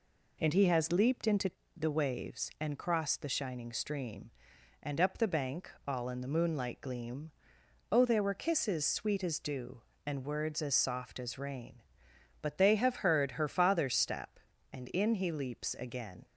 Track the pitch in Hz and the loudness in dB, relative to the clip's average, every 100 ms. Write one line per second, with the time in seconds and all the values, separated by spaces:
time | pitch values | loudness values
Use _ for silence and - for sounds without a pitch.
0 | _ _ _ _ 160 165 185 165 156 175 | _ _ _ _ 2 6 6 4 4 4
1 | 233 254 220 208 185 _ _ - 156 147 | 4 4 2 2 0 _ _ -2 0 2
2 | 139 127 - - - - 151 143 - 165 | 0 -2 -6 -8 -10 -4 -4 -4 -2 -2
3 | 147 - 143 - 131 127 117 117 - 147 | 0 -4 -4 -4 -4 -6 -6 -8 -4 -4
4 | 123 98 113 _ - - - _ - 143 | -4 -8 -14 _ -20 -20 -20 _ -4 2
5 | 185 - 220 160 131 151 - - - 127 | 2 2 0 2 0 -4 -8 -12 -6 -4
6 | 123 127 127 156 170 156 123 - 135 123 | -2 -4 0 0 2 0 -2 -4 -6 -6
7 | 117 131 156 _ _ _ _ _ _ 240 | -6 -8 -10 _ _ _ _ _ _ 4
8 | 247 220 196 196 - 320 - 165 - - | 6 4 2 -2 -2 0 0 -2 -2 -2
9 | 214 202 175 151 - 139 120 123 _ _ | 0 0 0 -4 -4 -4 -6 -12 _ _
10 | - 139 131 151 156 147 147 - 139 127 | -6 -4 -2 -2 -2 -2 0 0 0 -4
11 | 123 - 123 - 139 135 117 - _ _ | -6 -8 -8 -6 -6 -6 -10 -16 _ _
12 | - - _ - 151 - 196 214 254 - | -20 -20 _ -6 -6 4 6 6 2 2
13 | 185 156 139 - 151 - 180 185 135 - | 2 4 2 0 -2 2 4 4 2 0
14 | - 78 58 - _ _ _ 139 127 - | -2 -4 -6 -16 _ _ _ -12 -4 0
15 | 214 208 180 156 131 120 - - 123 123 | 2 2 0 -2 -4 -4 -8 -6 -6 -6
16 | 107 92 147 | -6 -10 -16